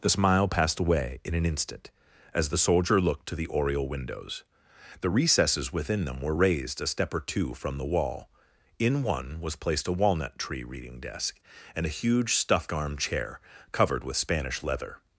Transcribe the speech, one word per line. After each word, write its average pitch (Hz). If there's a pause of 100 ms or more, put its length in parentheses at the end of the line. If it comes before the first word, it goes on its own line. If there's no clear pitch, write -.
The 98
smile 98
passed 80
away 76
in 82
an 82
instant, - (420)
as 76
the 82
soldier 90
looked 82
to -
the 80
oriel 71
windows. 60 (560)
The 90
recesses 87
within 85
them 65
were 78
raised 82
a 78
step -
or 80
two 71
from 69
the 67
wall. 69 (500)
In 135
one 76
was 80
placed -
a 90
walnut 90
tree 64
reading 62
desk, - (340)
and 82
a 76
huge 120
stuffed -
arm 76
chair, 60 (300)
covered 78
with 64
Spanish 71
leather. 64 (200)